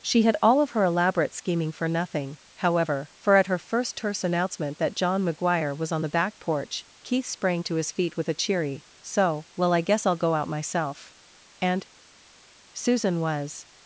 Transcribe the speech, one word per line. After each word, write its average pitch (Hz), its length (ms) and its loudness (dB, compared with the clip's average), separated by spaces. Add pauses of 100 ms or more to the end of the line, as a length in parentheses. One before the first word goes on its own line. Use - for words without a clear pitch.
She - 220 4
had 226 180 4
all 254 200 6
of 294 100 0
her 214 120 2
elaborate 175 500 2
scheming 170 380 -2
for 165 160 -4
nothing, 160 520 -4 (160)
however, 165 640 0
for 196 180 4
at 190 120 6
her 185 120 0
first - 400 -4
terse 202 260 -4
announcement 175 540 -2
that 160 180 -2
John 190 280 0
McGuire 165 540 0
was 160 140 -4
on 160 100 0
the 156 80 -2
back 170 300 -2
porch, - 460 -4 (180)
Keith 247 220 -2
sprang 175 380 -2
to 165 120 -4
his 160 160 -2
feet 175 240 -2
with 165 140 -2
a 156 40 -2
cheery: 151 520 -2 (140)
"So? 165 560 0
Well, 175 160 2
I 170 80 4
guess 202 260 0
I'll 180 100 2
go 165 200 0
out 151 120 -2
myself." 156 680 -6 (460)
And 185 240 0 (880)
Susan 202 460 0
was 151 460 -4 (200)